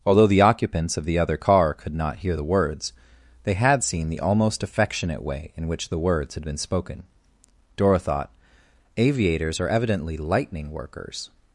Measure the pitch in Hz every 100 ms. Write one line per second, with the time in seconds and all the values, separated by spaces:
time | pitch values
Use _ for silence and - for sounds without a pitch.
0 | - 98 107 98 101 - - 82 82 -
1 | 78 85 82 78 - 98 80 - - 78
2 | 76 - 92 80 73 95 76 76 - -
3 | _ - _ _ - 92 127 139 - 85
4 | 80 80 87 107 110 - 101 - 104 -
5 | 87 69 71 69 80 - 80 82 - 85
6 | 87 82 69 - 76 73 - 92 87 -
7 | - _ _ _ _ _ _ - 98 92
8 | - 71 - _ _ _ _ _ _ -
9 | 123 135 95 80 80 80 69 113 113 98
10 | 78 80 78 110 - 82 73 78 60 -
11 | - - - _ _